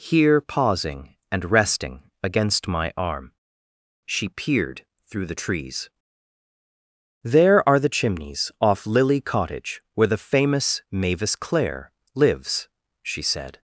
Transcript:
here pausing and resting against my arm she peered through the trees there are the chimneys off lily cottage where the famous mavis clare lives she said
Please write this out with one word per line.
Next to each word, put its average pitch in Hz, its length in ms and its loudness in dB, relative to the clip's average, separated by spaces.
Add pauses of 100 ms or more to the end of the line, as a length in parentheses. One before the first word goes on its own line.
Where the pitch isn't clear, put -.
here 151 380 4
pausing 85 760 -2 (140)
and 87 220 -2
resting 90 520 0 (200)
against 101 460 0
my 82 260 -2
arm 73 380 -6 (720)
she - 240 -6
peered 90 580 -4 (220)
through 98 180 -6
the 82 80 -8
trees 80 580 -6 (1300)
there 175 440 4
are 139 120 6
the 143 80 0
chimneys 80 720 -4
off 104 260 2
lily 135 360 2
cottage 80 600 -6 (120)
where 110 120 4
the 104 120 0
famous 139 640 0 (100)
mavis 95 460 -2
clare 78 560 -4 (200)
lives 120 540 0 (340)
she - 200 -8
said 67 400 -8 (180)